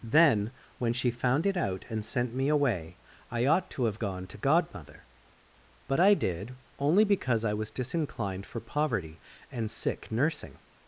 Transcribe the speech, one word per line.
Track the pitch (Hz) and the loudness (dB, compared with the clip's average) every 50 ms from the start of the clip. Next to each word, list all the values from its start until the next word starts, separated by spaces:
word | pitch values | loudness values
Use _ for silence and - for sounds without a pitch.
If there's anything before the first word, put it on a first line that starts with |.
| - | -6
Then, | 113 117 156 170 147 117 104 101 117 - - - - - | 2 4 6 6 6 6 2 0 -2 -6 -12 -20 -20 -6
when | _ 127 113 117 | _ 0 0 0
she | - - 123 | 2 0 0
found | 123 - - 123 127 151 165 | 0 2 0 2 2 2 2
it | 196 180 | 0 0
out | 185 139 101 92 92 - - | 0 0 0 -2 -4 -4 -4
and | 113 110 107 | -4 -4 -4
sent | - - 123 123 117 117 | -2 -2 -2 -2 -2 -2
me | 131 135 | -2 0
away, | 143 151 147 143 127 101 87 80 85 87 _ _ - - - - _ | 2 2 2 2 2 0 -2 -6 -10 -14 _ _ -20 -20 -20 -12 _
I | 123 117 123 | -2 0 2
ought | 135 160 185 180 - | 2 2 0 -2 -6
to | - - 123 | -4 -2 -2
have | 113 101 - | -2 0 -2
gone | 113 101 92 92 92 | -4 -4 -2 -4 -8
to | - - | -8 -10
godmother. | 104 - 135 151 175 160 - - 85 76 73 76 - - _ _ _ _ _ _ _ _ _ _ _ _ _ _ _ _ | -4 0 2 2 2 0 -2 -10 -12 -12 -12 -16 -20 -20 _ _ _ _ _ _ _ _ _ _ _ _ _ _ _ _
But | - 139 143 | -2 2 4
I | 180 202 202 | 4 4 4
did, | 156 117 95 85 82 101 120 127 - _ - - | 4 2 -2 0 -2 -6 -8 -10 -14 _ -20 -6
only | - 139 147 170 202 220 | -2 0 2 4 4 4
because | 190 202 196 - 131 120 110 110 | 4 2 0 2 0 0 2 2
I | 107 107 | 0 0
was | 107 107 - | 0 -2 -4
disinclined | - - 123 - - 165 156 - - - 110 98 95 95 98 | -2 -4 -4 -2 0 -2 -2 -2 -2 -4 -2 -2 -2 -4 -6
for | - - 117 | -6 -8 -8
poverty | - - - 147 151 147 127 98 80 80 78 - - - - - - _ | -8 -4 -2 0 0 0 0 -2 -4 -6 -12 -14 -20 -20 -20 -20 -18 _
and | - 120 113 104 | -6 -4 -4 -2
sick | - - - 131 92 - - - | -4 -2 -2 -2 -2 -2 -6 -4
nursing. | 107 113 139 160 - - - 76 67 - - _ _ _ _ | 0 0 0 0 -2 -4 -10 -10 -14 -16 -20 _ _ _ _